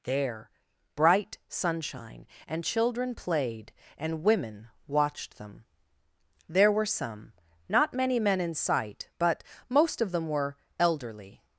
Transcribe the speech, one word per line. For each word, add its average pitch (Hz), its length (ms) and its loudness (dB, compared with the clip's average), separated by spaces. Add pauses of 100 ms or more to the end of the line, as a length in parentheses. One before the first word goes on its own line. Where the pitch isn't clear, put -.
There 127 480 -4 (440)
bright 175 420 4 (100)
sunshine, 117 800 -6 (200)
and 165 160 -4
children 240 520 -2
played 127 580 -2 (240)
and 160 280 -4
women 113 440 0 (200)
watched 147 500 -2
them. 107 280 -14 (800)
There 196 240 6
were 214 140 0
some 113 460 -6 (360)
not 247 260 2
many 254 260 0
men 202 200 2
in 170 140 -2
sight, 123 640 -4
but 170 260 0 (240)
most 294 340 2
of 196 100 0
them 165 160 -2
were 143 300 -2 (200)
elderly. 117 680 -2 (140)